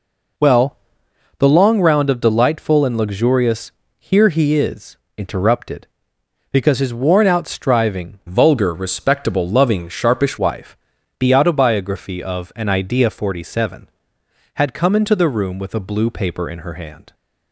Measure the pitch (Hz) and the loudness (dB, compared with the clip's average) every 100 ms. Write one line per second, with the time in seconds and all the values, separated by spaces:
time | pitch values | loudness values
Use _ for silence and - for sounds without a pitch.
0 | _ _ _ _ 147 123 139 _ _ _ | _ _ _ _ 2 4 2 _ _ _
1 | _ _ _ _ 139 151 208 226 175 151 | _ _ _ _ 4 6 4 4 2 2
2 | 139 123 117 110 127 160 - 151 135 113 | 0 0 0 2 0 0 0 0 2 -2
3 | 107 98 120 131 120 113 - _ _ _ | -4 0 0 2 0 -2 -8 _ _ _
4 | _ 196 214 156 147 151 117 - - _ | _ 2 4 2 0 0 0 -4 -18 _
5 | _ - 95 95 101 120 - 87 - _ | _ -12 -6 0 2 0 -4 -14 -14 _
6 | _ _ _ _ _ 135 143 123 131 117 | _ _ _ _ _ 0 0 0 -4 -2
7 | 139 190 208 175 160 - - 120 113 92 | 2 4 4 0 -4 -8 0 0 0 -4
8 | 85 - - 92 156 123 95 82 92 - | -10 -14 -4 2 4 4 0 -2 -8 -4
9 | - 139 - 95 87 113 131 98 85 - | -2 -2 -2 -2 0 2 2 0 -4 -2
10 | 117 123 139 - 90 - - _ _ _ | -2 0 -2 0 -4 -4 -18 _ _ _
11 | _ _ 127 131 156 143 127 110 95 98 | _ _ 2 2 2 2 0 0 -4 -10
12 | - 90 92 92 90 - 107 95 95 123 | -8 -10 -6 -8 -8 -8 -2 -2 -2 0
13 | 117 - 101 90 82 - 113 - - _ | 0 -2 -6 -6 -6 -4 -4 -8 -20 _
14 | _ _ _ _ _ - 147 - 180 208 | _ _ _ _ _ -4 -4 0 0 0
15 | 214 196 170 117 95 92 95 110 95 104 | 0 0 0 0 -4 -6 -6 -6 -4 -2
16 | 113 - 95 87 78 85 85 82 80 76 | -2 -2 -6 -4 -8 -8 -10 -10 -12 -14
17 | - _ _ _ _ | -20 _ _ _ _